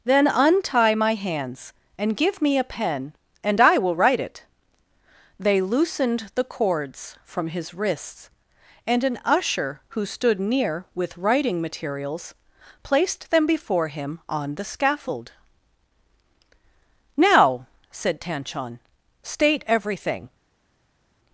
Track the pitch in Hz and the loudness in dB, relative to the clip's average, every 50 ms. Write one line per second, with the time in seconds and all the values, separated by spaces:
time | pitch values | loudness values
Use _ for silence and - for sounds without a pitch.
0 | _ 233 269 277 285 294 - 226 269 311 349 392 370 - - 240 226 220 214 214 | _ 4 4 6 6 4 4 4 4 4 4 4 0 0 2 4 4 4 4 2
1 | 220 220 226 202 196 190 160 147 135 123 123 - - - _ _ _ _ _ - | 2 0 0 -2 -2 -4 -2 -2 -4 -4 -8 -12 -16 -20 _ _ _ _ _ -4
2 | 208 214 214 - 294 381 392 - 302 285 277 269 254 254 - - 226 180 151 131 | -2 -2 0 0 0 -2 0 0 0 2 2 0 -2 -2 -4 -4 -2 -2 -2 -2
3 | 131 147 _ _ _ _ _ _ - 208 202 202 233 294 370 285 190 180 170 165 | -6 -8 _ _ _ _ _ _ -2 0 4 6 6 6 6 4 0 0 2 4
4 | 190 247 277 - 123 - _ - - _ _ _ _ _ _ _ _ _ _ _ | 2 2 2 0 -4 -8 _ -18 -20 _ _ _ _ _ _ _ _ _ _ _
5 | _ _ _ _ _ _ _ _ 185 208 202 190 190 190 226 269 330 339 - - | _ _ _ _ _ _ _ _ 0 2 2 2 2 2 2 0 0 0 0 0
6 | 269 247 233 226 220 196 _ 254 254 - - - 240 190 175 151 147 135 127 - | 0 0 0 -2 -4 -6 _ -4 -4 -4 -2 -2 0 0 0 -2 -4 -6 -10 -16
7 | - - - _ _ _ - 185 165 160 156 180 156 - - 175 214 208 160 - | -18 -18 -18 _ _ _ -6 -6 -6 -4 -6 -6 -8 -8 -8 -4 -4 -2 -2 -4
8 | - - - - - _ _ _ _ _ _ _ _ _ - _ _ - 240 247 | -8 -18 -18 -20 -20 _ _ _ _ _ _ _ _ _ -20 _ _ -2 0 0
9 | 247 269 247 - - - 277 330 277 - - - 151 135 151 - _ _ - 226 | 0 -2 -4 -4 0 0 0 2 0 -2 -4 -4 -4 -6 -6 -10 _ _ -6 -6
10 | 208 190 - - - 240 214 180 190 208 247 277 247 175 151 170 185 _ _ 175 | -6 -6 -6 -2 0 0 0 2 0 -2 0 0 0 -2 -2 -6 -8 _ _ -6
11 | 180 170 - 170 180 208 247 285 285 240 180 170 165 160 - - - 147 139 139 | -6 -6 -6 -4 0 0 2 2 0 0 -2 -2 -4 -6 -8 -8 -8 -6 -6 -6
12 | 139 139 151 175 - - - _ _ _ _ _ - - - _ _ - 277 277 | -6 -6 -6 -8 -10 -16 -20 _ _ _ _ _ -20 -20 -20 _ _ 0 2 2
13 | 359 370 - _ - - - 330 311 302 330 294 - - 202 175 160 156 139 151 | 2 0 -4 _ -4 0 2 2 4 2 0 -2 0 0 0 0 0 -2 -4 -6
14 | 143 139 156 170 _ - 156 151 143 143 147 - - - - _ 277 269 294 294 | -6 -6 -8 -10 _ -6 -4 -4 -4 -6 -6 -8 -8 -10 -4 _ 0 0 0 0
15 | - - 147 117 120 - - _ _ _ _ _ _ _ _ _ _ _ _ _ | -6 -8 -8 -8 -8 -14 -20 _ _ _ _ _ _ _ _ _ _ _ _ _
16 | _ _ _ _ _ _ _ _ _ _ _ _ _ _ _ _ _ _ _ _ | _ _ _ _ _ _ _ _ _ _ _ _ _ _ _ _ _ _ _ _
17 | _ _ _ - 330 403 381 247 165 135 127 123 127 _ _ _ _ _ - - | _ _ _ 2 4 6 8 8 6 6 4 -2 -10 _ _ _ _ _ -20 -6
18 | - 202 160 147 - 160 156 143 135 - - 151 131 120 120 120 _ _ _ _ | -4 -4 -4 -4 -6 -6 -6 -6 -6 -8 -8 -8 -8 -8 -10 -14 _ _ _ _
19 | _ _ _ _ _ - - - 302 294 311 254 - - 226 220 - 208 196 - | _ _ _ _ _ -16 -2 0 2 2 2 0 0 0 -2 0 0 -4 -8 -4
20 | - 175 127 95 82 127 _ _ _ _ _ _ _ _ _ _ _ _ _ _ | -4 -6 -6 -6 -10 -16 _ _ _ _ _ _ _ _ _ _ _ _ _ _
21 | _ _ _ _ _ _ | _ _ _ _ _ _